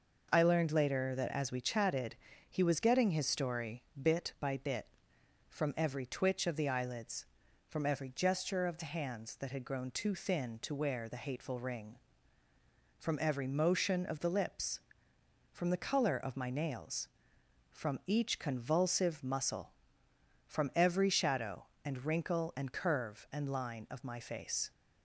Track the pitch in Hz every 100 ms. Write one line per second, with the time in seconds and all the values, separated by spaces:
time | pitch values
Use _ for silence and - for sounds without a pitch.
0 | _ _ _ 170 170 175 165 156 147 135
1 | 131 127 127 135 135 127 - 220 202 139
2 | 117 - - - - - 175 165 220 247
3 | 226 156 139 - 127 120 117 120 _ 139
4 | 135 165 - - 139 139 147 117 - _
5 | _ _ _ _ _ - 147 139 160 135
6 | 127 - 190 185 180 151 143 127 123 120
7 | 113 - - _ _ _ _ 156 147 139
8 | 135 - 180 185 - 190 180 160 143 165
9 | 139 113 110 - 131 135 123 135 127 -
10 | 208 190 - 170 123 113 - 143 147 127
11 | 113 123 147 127 - 123 127 120 107 -
12 | _ _ _ _ _ _ _ _ _ _
13 | - 156 160 139 131 139 165 180 - 180
14 | 175 151 175 196 180 - - - _ _
15 | _ _ _ _ _ - 175 180 - 277
16 | 226 135 135 127 127 131 160 113 78 -
17 | - _ _ _ _ _ _ - 151 135
18 | - 214 226 - 156 127 120 165 185 -
19 | 180 156 131 135 - 98 - _ _ _
20 | _ _ _ _ _ - 160 170 175 175
21 | 196 - 156 131 110 90 - _ 147 127
22 | 135 165 - 170 165 - 135 - 180 147
23 | 113 104 - 147 143 135 123 113 - 120
24 | 127 120 - 113 - - - _ _ _